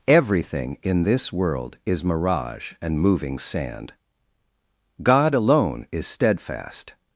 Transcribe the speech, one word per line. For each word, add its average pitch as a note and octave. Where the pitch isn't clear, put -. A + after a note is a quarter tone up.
Everything F2+
in F2+
this A2+
world D2
is F2
mirage E2
and D#2+
moving D#2
sand. A#1+
God C#3+
alone G#2+
is E2
steadfast." -